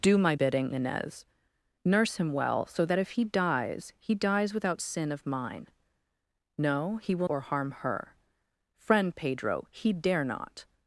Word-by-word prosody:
Do 200 +1 +8
my 170 -5 +5
bidding, 135 -2 +2
Inez. 130 -1 -4 0.6
Nurse 210 +5 +4
him 165 -6 0
well, 140 -1 +1
so 170 - 0
that 180 +2 +2
if 190 - 0
he 240 -1 +1
dies, 185 -6 0
he 220 - 0
dies 205 +1 +1
without 190 -6 -1
sin 155 -4 -2
of 145 0 -7
mine,' 130 -4 -5 0.9
No, 150 +8 0
he 205 -4 -2
will 180 0 0
or 145 -6 0
harm 140 0 -2
her. - - -5 0.6
Friend 200 -6 +4
Pedro, 130 -4 -3
he 225 -1 0
dare 180 -4 +1
not." 130 - -7
175 Hz, 160 wpm, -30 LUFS, 140-200 Hz, 0.9 s, Do